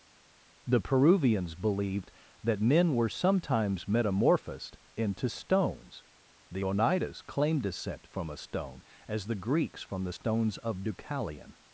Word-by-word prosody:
The 125 -1 +4
Peruvians 125 - +4
believed 100 0 -2 0.3
that 110 -3 +1
men 150 +8 +5
were 115 -1 +3
sometimes 110 - +1
metamorphosed 105 -3 +1 0.2
into 115 +2 -1
stones. 190 - -1 0.5
The 95 +1 -3
Oneidas 110 - +1
claimed 150 -1 0
descent 95 -3 -5
from 85 -5 -6
a 75 - -9
stone, 65 -1 -8 0.2
as 105 -2 -4
the 115 - -2
Greeks 130 - -1
from 95 -1 -5
the 90 0 -5
stones 110 +2 -1
of 105 -5 -5
Deucalion. 110 - -6
110 Hz, 130 wpm, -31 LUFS, 95-130 Hz, 0.5 s, men